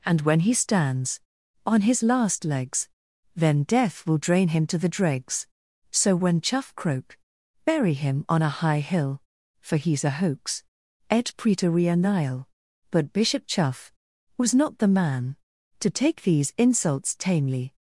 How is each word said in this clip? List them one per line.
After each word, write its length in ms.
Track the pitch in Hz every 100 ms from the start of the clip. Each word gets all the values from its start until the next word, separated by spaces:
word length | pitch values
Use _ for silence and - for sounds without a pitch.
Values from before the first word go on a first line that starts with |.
And 160 | - 165
when 200 | 151 160
he 120 | 190
stands 640 | 247 - 202 139 131 127 - _ _ _ _
On 160 | - 220
his 200 | 202 254
last 440 | 226 254 214 -
legs 440 | 160 135 131 - - _ _ _ _
Then 280 | - 160 147
Death 420 | 143 240 226 -
will 120 | - 156
drain 320 | - 180 185
him 180 | 160 156
To 100 | 175
the 120 | 175
dregs. 580 | - 180 131 - - - _ _ _ _
So 240 | - 202
when 260 | 175 180 170
Chuff 340 | - 262 -
croak 420 | - 175 131 - - _ _ _ _
Bury 280 | - 320 202
him 320 | 139 143 135 -
on 120 | 165
a 80 | 156
high 300 | - 160 147
hill 420 | 143 175 139 139 _ _ _ _
For 160 | - 160
he's 280 | 165 147
a 60 | 147
hoax 540 | 139 185 135 - - _ _ _ _ _
Et 240 | 226 240 -
praeterea 600 | 233 185 175 170 175 170
nihil! 500 | 190 196 139 127 131 _ _ _ _
But 220 | 170 147
Bishop 320 | 196 220 277 -
Chuff 460 | - 143 131 - _ _ _ _ -
was 160 | 240
not 240 | 254 302 -
the 100 | 202
man 480 | 190 165 131 123 139 _ _ _ _
to 100 | 196
take 320 | - 285 -
these 320 | - 156 143 -
insults 580 | 240 240 165 139 - -
tamely. 580 | 185 170 135 131 131 _